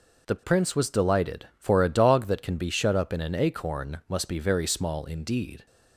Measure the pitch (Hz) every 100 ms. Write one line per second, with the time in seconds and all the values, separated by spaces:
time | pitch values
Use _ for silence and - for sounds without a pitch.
0 | _ _ - 104 - 180 180 143 131 104
1 | 92 98 87 - - _ - 95 90 80
2 | 117 131 101 92 - 85 87 - 107 95
3 | 87 87 80 85 156 - 82 71 69 78
4 | _ 95 - 85 80 92 80 - 85 78
5 | - 80 80 120 101 69 _ _ _